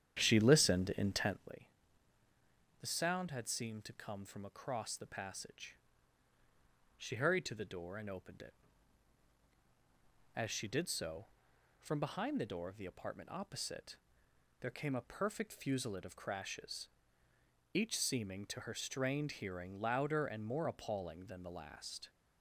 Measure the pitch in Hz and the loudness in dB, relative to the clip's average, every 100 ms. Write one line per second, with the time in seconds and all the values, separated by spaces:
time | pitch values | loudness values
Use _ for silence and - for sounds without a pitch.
0 | _ - - 113 113 156 - 90 92 - | _ 2 8 10 12 10 10 6 4 2
1 | 101 - 107 92 - - - _ _ - | 2 2 0 0 -8 -14 -16 _ _ -20
2 | _ _ _ _ _ _ _ _ - - | _ _ _ _ _ _ _ _ -4 2
3 | 170 180 180 131 113 - 117 110 - - | 2 2 0 -2 -2 -2 -2 -4 -8 -10
4 | - 101 98 107 98 - - 120 104 - | -6 -6 -6 -10 -10 -8 -4 -2 -2 -6
5 | 107 - 95 - - - - - _ _ | -6 -6 -6 -8 -12 -12 -14 -16 _ _
6 | _ _ _ _ - _ - _ _ - | _ _ _ _ -20 _ -20 _ _ -12
7 | - 107 151 185 - 110 98 92 85 101 | -6 2 4 4 0 -6 -6 -6 -6 -8
8 | 107 92 - 92 - _ - _ _ _ | -6 -8 -10 -16 -16 _ -20 _ _ _
9 | _ _ _ _ _ _ _ _ _ _ | _ _ _ _ _ _ _ _ _ _
10 | - - - - 113 - 104 127 175 - | -20 -20 -8 -2 0 -2 0 0 0 -2
11 | 82 80 - - - - _ _ - 151 | -2 -4 -10 -20 -20 -20 _ _ -2 0
12 | 147 - 247 285 113 90 87 104 92 - | 0 0 -2 0 -2 -2 -4 -6 -8 -6
13 | 104 92 - 165 202 - - - - - | -6 -6 -8 -8 -6 -6 -4 -6 -10 -20
14 | _ - _ _ _ _ 127 - 147 127 | _ -20 _ _ _ _ -6 -4 -2 -2
15 | - - 208 - 208 - 139 135 127 95 | -4 -2 -2 0 -6 -4 0 2 0 -4
16 | 90 - - 98 95 - - - - _ | -6 -6 -4 -2 -4 -8 -8 -10 -10 _
17 | _ _ _ _ _ _ _ 180 220 - | _ _ _ _ _ _ _ 0 0 0
18 | - 127 101 95 104 - 117 110 - - | 0 0 -2 -6 -6 -6 -6 -6 -4 0
19 | 131 143 147 - 101 90 90 98 113 127 | 2 2 -2 -4 -4 -4 -6 -2 2 2
20 | 143 151 147 110 107 135 151 - - 104 | 2 2 0 -2 -2 0 0 -2 -2 -2
21 | 85 82 95 90 90 87 73 - - - | -2 -8 -10 -8 -8 -8 -10 -10 -10 -10
22 | - _ _ _ | -12 _ _ _